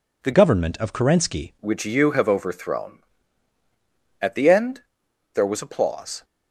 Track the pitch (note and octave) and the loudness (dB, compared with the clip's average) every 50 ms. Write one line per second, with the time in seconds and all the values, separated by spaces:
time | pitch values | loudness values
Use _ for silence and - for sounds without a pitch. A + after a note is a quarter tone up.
0 | _ _ _ _ - C3+ B2+ F3+ G3+ E3 A#2 F2+ E2 E2 E2 - A2 G#2 - - | _ _ _ _ -6 2 4 4 6 6 4 2 0 -4 -4 -6 -8 -8 -4 -2
1 | A#2+ C3+ E3 F3+ E3+ - - D#2+ D2 - _ _ - G#2 G#2+ - - G#2+ A2 C3+ | 2 2 2 2 0 -2 -6 -8 -8 -10 _ _ -4 -4 -4 -4 -4 -4 0 2
2 | D3 D3 C#3+ C3+ A2+ G#2+ G2+ F#2+ - F#2 F2 - - F2 C#2+ A1+ G1+ G#1 - _ | 0 2 2 0 2 2 0 0 -2 -8 -10 -8 -6 -6 -6 -6 -6 -10 -18 _
3 | _ _ _ _ _ _ _ _ _ _ _ _ _ _ _ _ _ _ _ _ | _ _ _ _ _ _ _ _ _ _ _ _ _ _ _ _ _ _ _ _
4 | _ _ _ _ G2 G2 - A2+ C3+ D#3 F3+ G#3 A#3 B3+ C4 - _ _ _ _ | _ _ _ _ -6 -4 -2 2 4 4 4 4 2 -4 -10 -14 _ _ _ _
5 | _ _ _ _ _ _ _ A2 G2+ G2 G#2 - - - - - G#2+ C#2+ A1+ - | _ _ _ _ _ _ _ 0 0 0 0 -6 -6 -12 -2 -2 -2 -2 -2 -8
6 | G#2+ - - - _ _ _ _ _ _ | -12 -14 -14 -14 _ _ _ _ _ _